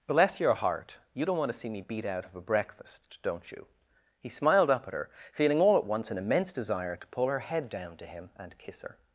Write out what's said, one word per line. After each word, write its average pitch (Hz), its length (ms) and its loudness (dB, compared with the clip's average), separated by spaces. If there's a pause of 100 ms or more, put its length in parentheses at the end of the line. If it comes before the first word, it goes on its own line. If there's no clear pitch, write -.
"Bless 165 320 4
your 143 160 4
heart, 82 420 -2 (160)
you 135 120 -2
don't 185 120 0
want 143 140 0
to 113 60 -6
see 120 120 -8
me 104 120 -6
beat 107 260 -6
out 92 200 -2
of 87 100 -20
a 90 60 -8
breakfast, - 800 -2
don't 85 280 -4
you?" - 160 -14 (520)
he 127 100 -10
smiled 160 400 4
up 127 180 2
at 92 60 -10
her, 76 160 -6 (240)
feeling 151 280 4
all 202 160 8
at - 80 2
once 107 260 -2
an 98 60 -2
immense 131 360 0
desire 92 440 -2
to - 120 -16
pull 127 200 -2
her 135 120 -2
head 147 300 -4
down 90 280 -8
to 82 80 -12
him 85 300 -12
and 87 220 -14
kiss - 240 -16
her. - 160 -12 (160)